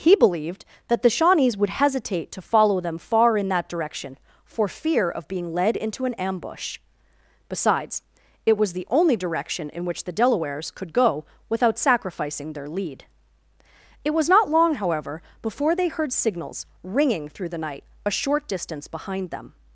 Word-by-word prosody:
He 345 +5 +9
believed 175 - +2 0.2
that 235 - +1
the 240 - +7
Shawnees 295 - +5
would 205 0 +1
hesitate 235 - 0
to 190 - -9
follow 210 -1 +4
them 170 -2 -4
far 225 +5 +4
in 200 -2 -1
that 180 -2 0
direction 155 -5 -6 0.3
for 215 -2 0
fear 255 - 0
of 165 -3 -9
being 175 -3 -5
led 185 +6 +2
into 220 +4 -4
an 250 -2 -2
ambush. 185 -2 -5 0.7
Besides, - - 0 0.4
it 220 -1 +5
was 210 -4 +1
the 180 0 -6
only 305 +2 +5
direction 170 -4 -4
in 175 +1 -5
which 175 -1 -4
the 180 - -5
Delawares 165 - +1
could 190 -4 -10
go 230 - +3 0.2
without 225 0 +2
sacrificing 155 - 0
their 145 -1 -9
lead. 165 -3 -6 1.0
It 300 +1 0
was 315 -2 +2
not 395 +3 +7
long, 325 +1 +5
however, 165 - -3 0.2
before 290 +9 0
they 360 -1 +1
heard 315 -3 -3
signals 205 -9 -2 0.2
ringing 200 - 0
through 175 +2 -7
the 170 -1 -6
night 150 -3 -6 0.2
a 205 - +1
short 290 +8 0
distance 165 -6 -6
behind 190 +3 -6
them. - - -10
195 Hz, 170 wpm, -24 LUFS, 170-250 Hz, 1.0 s, He